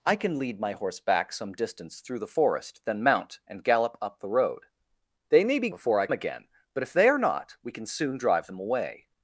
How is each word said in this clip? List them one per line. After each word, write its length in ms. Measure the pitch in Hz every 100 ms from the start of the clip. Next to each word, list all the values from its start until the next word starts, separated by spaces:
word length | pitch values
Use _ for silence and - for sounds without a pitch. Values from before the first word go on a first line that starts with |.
"I 100 | -
can 240 | 208 202 147
lead 200 | 131 101
my 140 | 104
horse 260 | 101 95 -
back 320 | - 90 90
some 220 | - 101
distance 480 | 95 110 - 82 -
through 180 | - 123
the 80 | 101
forest, 540 | - 139 73 - _
then 180 | - 107
mount 360 | 127 110 - - -
and 160 | 98
gallop 340 | 120 117 117 -
up 180 | 104 _
the 100 | 98
road. 360 | 120 104 - _ _ _ _ _ _ _
They 140 | 156
may 160 | 220 277
be 100 | 233
before 300 | - 123 104
I 80 | 98
again, 360 | 113 85 62 _ _ _
but 100 | -
if 100 | 127
they 140 | 170 226
are 100 | 285
not 400 | 196 139 - -
we 100 | 120
can 140 | 113 110
soon 320 | - 147 131
drive 280 | 120 85 80
them 140 | 92
away." 500 | 98 123 78 55 _ _